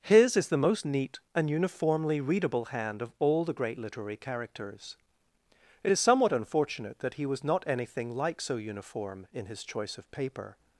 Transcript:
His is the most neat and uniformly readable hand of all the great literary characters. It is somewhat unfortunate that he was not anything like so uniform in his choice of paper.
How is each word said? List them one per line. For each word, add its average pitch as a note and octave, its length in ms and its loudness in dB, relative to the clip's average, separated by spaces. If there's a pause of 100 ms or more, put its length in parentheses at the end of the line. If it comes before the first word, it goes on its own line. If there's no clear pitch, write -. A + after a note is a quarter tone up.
His A3+ 320 8
is F#3 120 4
the D#3+ 100 2
most D#3 300 2
neat C#3 340 -2 (160)
and D#3 140 2
uniformly D#3 720 0
readable C3+ 440 0
hand A2 360 -6
of A#2+ 180 -8
all D#3 240 4
the D#3+ 100 -4
great A#2+ 240 -4
literary G#2+ 400 -8
characters. A2+ 800 -10 (880)
It G3 100 2
is F#3+ 100 4
somewhat A#3+ 340 6
unfortunate A#2+ 680 -2
that C3 140 -4
he C#3+ 120 -6
was C3+ 180 -4
not D#3+ 220 0
anything B2 480 -4
like D3+ 280 -4
so B2+ 160 -4
uniform G2+ 760 -8
in A2 140 -8
his G#2 180 -12
choice - 340 -8
of - 140 -20
paper. G#2+ 460 -8 (220)